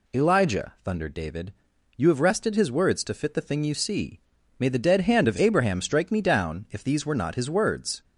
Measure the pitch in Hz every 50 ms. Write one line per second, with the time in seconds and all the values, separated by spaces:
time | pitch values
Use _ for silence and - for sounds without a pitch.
0 | _ _ - 123 143 170 180 196 196 156 104 87 - - - _ _ 101 92 82
1 | 80 73 71 85 80 76 78 82 85 95 - _ _ _ _ _ _ _ _ -
2 | 131 170 165 127 151 185 220 - - 226 208 220 202 135 117 151 190 156 - -
3 | - - - - - 147 - 160 - - 143 147 151 151 147 - - - 208 151
4 | 82 - - - _ _ _ _ _ _ _ _ 120 131 127 127 113 170 185 196
5 | 175 202 233 233 165 117 - - 180 226 214 160 117 104 92 90 - - - 151
6 | 175 - 220 214 196 185 156 107 90 78 78 90 110 _ - - - - 143 151
7 | - 147 151 120 87 80 - 120 123 143 160 202 220 131 80 65 65 - - -
8 | _ _ _